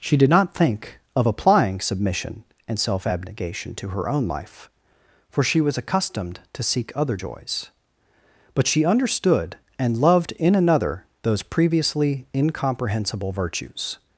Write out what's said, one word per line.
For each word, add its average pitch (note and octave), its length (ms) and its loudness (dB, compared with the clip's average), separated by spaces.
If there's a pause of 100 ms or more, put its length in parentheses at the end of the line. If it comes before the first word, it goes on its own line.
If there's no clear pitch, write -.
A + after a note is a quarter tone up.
She - 160 2
did C3+ 140 6
not F3+ 260 4
think - 460 0 (140)
of A#2+ 120 4
applying A2+ 560 4
submission F#2+ 640 -4 (220)
and A2 120 -4
self F#2+ 280 -2
abnegation - 680 -6
to - 140 -8
her F#2 180 -4
own B2+ 200 0
life, - 420 -8 (640)
for C#3+ 120 0
she - 160 0
was D3 180 0
accustomed F#2+ 640 -4 (140)
to - 80 -10
seek - 340 -4
other C3 220 -2
joys, - 560 -10 (840)
but C3 120 2
she D3+ 180 2
understood E3+ 720 2 (220)
and A#2+ 180 0
loved E3+ 360 4
in F3 240 2
another C#3+ 500 2 (160)
those A2 220 0
previously D3+ 920 0
incomprehensible A#2 960 -2
virtues. - 680 -6 (200)